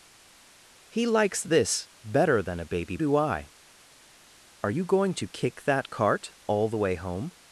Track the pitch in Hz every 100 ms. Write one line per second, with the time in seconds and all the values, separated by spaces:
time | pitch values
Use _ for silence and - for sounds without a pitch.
0 | - - - - - - - - - 220
1 | 233 220 208 - 185 160 104 - - -
2 | 107 127 170 117 87 87 82 90 85 87
3 | 151 147 151 80 73 - - - - -
4 | - - - - - - 104 131 180 190
5 | 196 - 104 - 131 - - 135 - -
6 | 107 151 - - - 104 110 110 98 87
7 | 92 90 151 - -